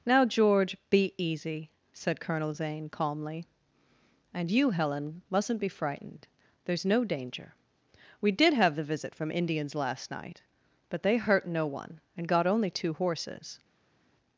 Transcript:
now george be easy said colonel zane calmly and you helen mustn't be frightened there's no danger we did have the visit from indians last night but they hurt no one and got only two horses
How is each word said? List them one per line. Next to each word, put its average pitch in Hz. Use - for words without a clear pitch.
now 262
george 202
be 196
easy 160
said -
colonel 156
zane 156
calmly 151
and 175
you 254
helen 156
mustn't 208
be 202
frightened -
there's 175
no 226
danger 135
we 208
did 302
have 190
the 156
visit 147
from 156
indians 156
last 135
night -
but 175
they 208
hurt 202
no 165
one 147
and 170
got 170
only 208
two 165
horses -